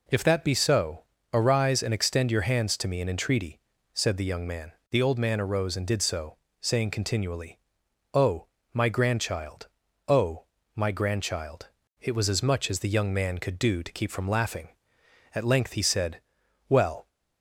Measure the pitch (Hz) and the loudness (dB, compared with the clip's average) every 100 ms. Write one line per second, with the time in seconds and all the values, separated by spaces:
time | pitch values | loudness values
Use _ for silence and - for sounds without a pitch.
0 | _ 131 165 165 151 127 - 131 80 78 | _ 2 4 2 2 2 4 4 2 -8
1 | _ _ _ 117 117 135 135 131 117 110 | _ _ _ 2 4 4 4 0 0 0
2 | - 131 127 110 95 123 107 - 95 90 | 0 2 2 2 2 0 0 -2 -4 -2
3 | 90 90 - 127 85 - _ _ _ - | -2 -2 0 0 0 -12 _ _ _ -2
4 | 117 95 95 87 87 85 80 _ _ 120 | 0 0 -2 -2 -4 -6 -10 _ _ 0
5 | 127 120 117 107 98 98 95 92 90 110 | 2 2 0 0 0 -2 -2 -4 -2 0
6 | - 87 78 - _ _ - 120 107 113 | 0 -4 -8 -16 _ _ -2 -2 -2 -4
7 | 101 113 92 85 82 - _ _ _ _ | -2 -2 -2 -6 -10 -16 _ _ _ _
8 | _ 139 131 82 - _ _ 117 117 107 | _ 2 2 0 -10 _ _ 0 0 2
9 | 123 117 - 87 76 - - _ _ _ | 0 0 -2 -6 -8 -16 -20 _ _ _
10 | - 139 90 80 _ _ _ - 107 95 | 2 2 2 -4 _ _ _ -4 -4 0
11 | 101 101 - 85 78 80 - _ _ _ | 0 0 -4 -6 -8 -14 -20 _ _ _
12 | - 113 101 95 127 135 - 95 101 107 | -4 0 0 0 2 0 -2 -4 0 0
13 | 101 95 95 90 - 92 120 90 82 - | 2 0 -2 -4 -6 0 0 0 -6 -6
14 | 107 - 95 110 113 92 80 _ _ _ | -6 -4 -2 0 -2 -6 -14 _ _ _
15 | _ _ _ 110 117 131 113 110 95 101 | _ _ _ -4 2 2 0 -2 -2 0
16 | 85 85 _ _ _ _ _ 135 90 78 | -2 -6 _ _ _ _ _ 4 4 -4
17 | - _ _ _ | -16 _ _ _